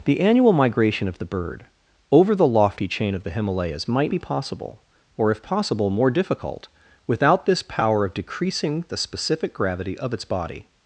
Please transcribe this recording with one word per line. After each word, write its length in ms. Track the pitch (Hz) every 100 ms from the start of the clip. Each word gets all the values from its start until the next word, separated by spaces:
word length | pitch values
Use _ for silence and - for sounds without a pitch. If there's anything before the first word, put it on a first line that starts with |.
The 140 | - 143
annual 320 | 190 240 247
migration 540 | 165 131 120 110 - 95
of 120 | 87
the 60 |
bird 400 | 92 95 82 - - _ _ _ _
over 240 | 143 190
the 120 | 196 156
lofty 400 | 113 101 - 95
chain 260 | - 104
of 100 | 95
the 60 | 98
Himalayas 580 | 113 104 92 87 73 -
might 260 | 123 151
be 80 | 180
possible, 640 | - 139 - - - - _ _ _ -
or 160 | 107
if 100 | 110
possible, 480 | - 196 202 107 101
more 200 | 101 131
difficult, 580 | 127 190 131 71 - - _ _ _ -
without 380 | 117 143 185 -
this 160 | 180
power 420 | - - 113 107
of 100 | 98
decreasing 720 | 104 - - 180 - 165 156 170
the 80 | 98
specific 560 | - - - 160 -
gravity 440 | - 95 90 95 -
of 160 | 131
its 120 | 120 -
body. 420 | 95 82 110 - _